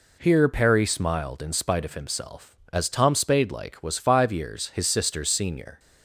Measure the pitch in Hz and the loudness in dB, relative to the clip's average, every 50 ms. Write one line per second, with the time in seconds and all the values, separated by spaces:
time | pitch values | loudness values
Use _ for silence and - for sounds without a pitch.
0 | _ _ _ _ - 180 170 156 151 143 - 120 120 117 113 110 107 - - - | _ _ _ _ 2 4 6 6 4 4 4 2 4 6 6 4 4 0 -2 -2
1 | 92 82 82 80 73 65 65 - 73 78 80 - - - 92 85 76 76 - - | 0 0 0 -2 -4 -6 -10 -10 -8 -4 -4 -4 -2 0 -2 -2 -2 -6 -10 -10
2 | 71 - - - - - - - - - _ _ - - - 87 85 - - - | -8 -8 -8 -8 -8 -12 -14 -20 -20 -20 _ _ -16 -4 -4 -2 -2 -2 0 2
3 | 123 143 147 - - - 139 143 135 101 69 57 50 - - - - 80 - - | 2 4 4 2 2 2 2 2 2 -2 -4 -10 -10 -12 -14 -10 -8 -8 -8 -2
4 | - 123 127 127 127 110 101 82 76 58 53 - - - - - 87 - - 107 | 2 4 4 4 4 2 0 -4 -6 -8 -8 -10 -10 -6 -4 -2 -2 0 0 0
5 | - - - 78 73 - - - 104 92 82 64 - - - _ _ _ _ _ | -2 -2 -4 -4 -2 -2 -2 0 -2 -4 -4 -6 -10 -14 -18 _ _ _ _ _